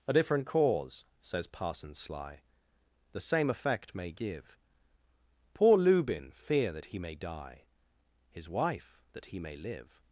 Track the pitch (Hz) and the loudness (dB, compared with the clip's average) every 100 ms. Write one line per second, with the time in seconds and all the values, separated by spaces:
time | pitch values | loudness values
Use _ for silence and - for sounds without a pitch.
0 | - 139 156 147 135 160 143 87 65 - | 4 2 4 0 2 4 4 2 -4 -12
1 | - _ - 87 85 - 90 78 76 73 | -16 _ -6 -4 -4 -6 -6 -6 -10 -12
2 | - 78 71 71 _ _ _ _ _ _ | -10 -8 -10 -14 _ _ _ _ _ _
3 | _ 117 - 160 143 120 143 117 - 95 | _ -8 0 2 2 0 -2 -2 -4 -8
4 | 90 82 113 80 - _ _ _ _ _ | -8 -6 -8 -8 -14 _ _ _ _ _
5 | _ _ _ _ _ - 220 202 180 185 | _ _ _ _ _ 4 8 8 8 6
6 | 131 82 67 - - 147 110 78 - 98 | 2 -4 -8 -18 0 2 2 -2 -8 -8
7 | 87 78 90 80 67 64 _ _ _ _ | -8 -8 -8 -8 -12 -16 _ _ _ _
8 | _ _ _ - 80 92 165 123 - - | _ _ _ -16 -6 -2 -2 -4 -12 -20
9 | _ - - 95 80 73 101 82 58 - | _ -18 -10 -10 -8 -10 -10 -10 -14 -20
10 | _ | _